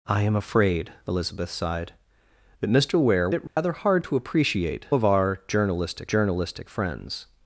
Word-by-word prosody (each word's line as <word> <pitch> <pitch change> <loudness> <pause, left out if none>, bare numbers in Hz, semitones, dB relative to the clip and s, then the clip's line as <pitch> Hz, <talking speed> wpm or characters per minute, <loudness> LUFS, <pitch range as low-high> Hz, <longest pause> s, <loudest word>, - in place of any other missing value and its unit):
"I 100 0 +1
am 105 +1 +2
afraid," 100 -5 +1 0.2
Elizabeth 85 0 -3
sighed, 85 0 -5 0.7
"that - - -2
Mister 140 +7 +4
Ware 95 - +4
it 170 - 0
rather 170 +2 -2
hard 185 +1 +2
to 140 - -2
appreciate 120 - 0
of 130 -6 +3
our 95 -1 +3
journalistic 95 -5 -1
journalistic 95 -5 -1
friends." - - -6
100 Hz, 145 wpm, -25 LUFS, 90-135 Hz, 0.7 s, Mister